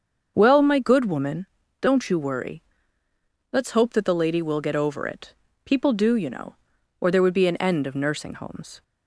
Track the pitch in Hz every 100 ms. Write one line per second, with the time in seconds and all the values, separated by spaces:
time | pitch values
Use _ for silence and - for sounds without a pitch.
0 | _ _ _ - 226 285 285 285 240 269
1 | 226 151 139 160 190 _ _ _ 247 269
2 | - 175 139 131 - 160 _ _ _ _
3 | _ _ _ _ _ 254 254 226 233 220
4 | 202 175 165 165 156 151 147 147 147 143
5 | - - - _ _ _ - 277 294 208
6 | 220 240 147 - - _ _ _ _ _
7 | 180 185 185 185 180 170 185 170 139 139
8 | 147 151 - - - - - - _ _